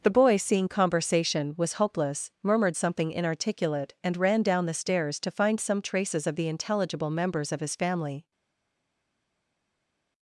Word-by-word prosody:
The 215 - +6
boy, 250 0 +7
seeing 190 0 +1
conversation 170 -5 +1
was 170 -2 0
hopeless, 165 -9 -1
murmured 200 -4 +3
something 165 -1 -1
inarticulate 165 -3 -2
and 180 0 -2
ran 195 +5 +3
down 180 -4 +2
the 165 - -3
stairs 160 -3 -1
to 185 - -4
find 210 +4 +1
some 205 -2 0
traces 190 -5 -2
of 160 -3 -2
the 170 -1 -1
intelligible 165 -2 -2
members 165 -2 -2
of 155 - -3
his 150 -2 -3
family. 165 -5 -3
175 Hz, 145 wpm, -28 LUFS, 160-195 Hz, -, boy